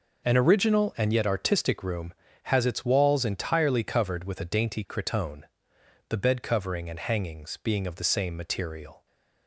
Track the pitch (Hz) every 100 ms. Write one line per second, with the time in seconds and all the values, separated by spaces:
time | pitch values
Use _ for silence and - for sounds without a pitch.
0 | _ _ 123 123 131 202 220 214 208 -
1 | 107 110 104 98 - 202 - 110 92 87
2 | 85 - _ _ - 131 120 - 120 131
3 | 143 143 117 98 - 165 151 127 107 123
4 | 95 87 92 92 87 107 113 - 101 -
5 | - 110 82 73 - _ _ _ _ _
6 | _ 107 123 127 - 113 95 87 85 82
7 | - 110 90 80 78 - - 104 92 85
8 | - - 92 85 85 - 85 80 78 -
9 | _ _ _ _